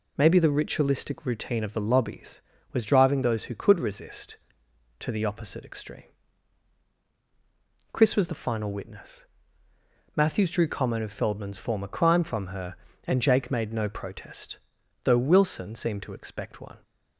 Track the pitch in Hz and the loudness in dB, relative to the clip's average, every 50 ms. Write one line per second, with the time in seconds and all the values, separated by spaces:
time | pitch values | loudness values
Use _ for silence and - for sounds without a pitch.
0 | _ _ _ - 143 165 170 185 160 151 143 143 151 - - - 143 139 139 - | _ _ _ 4 6 6 8 6 6 4 2 2 0 0 0 0 2 0 0 -2
1 | - - 139 - - 135 120 - - - 123 113 107 101 104 113 104 107 123 131 | -2 -8 -8 -6 -4 -4 -4 -4 -4 -4 -2 -2 -2 -2 -4 -4 0 2 2 2
2 | 117 120 - - - - - - _ _ _ _ _ _ - 131 107 - 139 131 | 2 0 -8 -10 -14 -16 -16 -16 _ _ _ _ _ _ -4 -4 0 4 6 6
3 | 135 131 143 135 127 123 117 110 - - 117 - - - 202 175 131 107 101 - | 6 6 4 2 2 0 0 0 -2 -8 -10 0 4 4 4 4 2 -4 -4 -6
4 | 82 - - - - - - _ _ _ _ _ _ _ _ _ _ _ _ _ | -10 -10 -10 -10 -10 -10 -14 _ _ _ _ _ _ _ _ _ _ _ _ _
5 | - - 110 107 107 104 101 - 107 - - - 123 - - - - - - - | -6 -4 -2 0 0 -2 -2 -4 -8 -8 -8 -8 -12 -10 -14 -12 -12 -12 -14 -16
6 | - _ _ _ _ _ _ _ _ _ _ _ _ _ _ _ _ _ _ _ | -18 _ _ _ _ _ _ _ _ _ _ _ _ _ _ _ _ _ _ _
7 | _ _ _ _ _ _ _ _ _ _ _ _ _ _ _ _ _ _ - - | _ _ _ _ _ _ _ _ _ _ _ _ _ _ _ _ _ _ 4 4
8 | 220 208 - 214 175 - 170 - - 131 117 107 107 104 101 101 - 110 110 104 | 4 6 6 0 0 0 -4 -6 -2 -2 -2 -2 -2 -4 -4 -6 -8 -8 -14 -16
9 | - - - - - _ _ _ _ _ _ _ _ _ _ _ _ _ _ _ | -16 -16 -18 -20 -20 _ _ _ _ _ _ _ _ _ _ _ _ _ _ _
10 | _ _ _ - 151 156 - - 196 165 - - 170 156 - - 135 120 113 113 | _ _ _ 0 0 2 2 2 0 2 2 0 0 0 0 -2 0 0 0 -2
11 | 110 104 - - 123 107 101 101 107 98 95 - - - 113 98 98 95 - - | -4 -6 -2 -2 0 0 0 -2 -4 -6 -6 -6 -4 -4 -2 -2 -4 -6 -2 2
12 | - 165 165 180 165 - - 107 98 90 98 95 92 90 90 - - - _ _ | 4 4 4 4 2 0 -4 -4 -4 -4 -6 -6 -8 -8 -10 -14 -20 -20 _ _
13 | _ - 131 127 - 143 127 131 - - 135 120 113 107 113 110 107 104 104 - | _ -2 -2 2 4 4 4 2 2 -2 -2 -2 -2 -2 -2 -2 -2 -2 -4 -6
14 | - 95 98 - - - - - - - - _ _ _ _ _ _ _ _ _ | -10 -8 -10 -12 -14 -12 -12 -12 -12 -12 -14 _ _ _ _ _ _ _ _ _
15 | _ 139 123 120 127 139 175 196 196 - - - 92 95 113 - - 117 104 101 | _ 2 4 4 4 6 6 6 6 4 0 -4 -6 -8 -8 -4 -4 -4 -4 -4
16 | - - 98 - - - - - 98 - - - - - - 110 _ _ _ _ | -6 -8 -12 -10 -10 -8 -8 -8 -10 -10 -12 -16 -16 -16 -16 -20 _ _ _ _
17 | _ _ _ | _ _ _